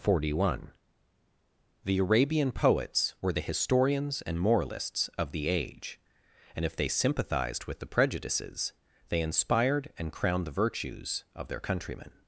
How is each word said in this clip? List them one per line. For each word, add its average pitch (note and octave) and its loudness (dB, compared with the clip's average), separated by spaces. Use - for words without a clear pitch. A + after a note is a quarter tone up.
Forty D#2 2
one A#1+ -2
The F#2+ 2
Arabian C3 4
poets - 2
were F#2 2
the D#2+ -2
historians C#3 0
and E2+ -2
moralists E2+ 0
of D#2+ -2
the D2 -2
age; - -4
and E2 0
if D#2+ -2
they D2 0
sympathized C2+ -2
with - -8
the - -12
prejudices, - -2
they E2+ 0
inspired A#2+ 0
and D#2+ -2
crowned F2+ 0
the C#2+ -6
virtues, - -2
of C#2 -8
their B1+ -6
countrymen. - -6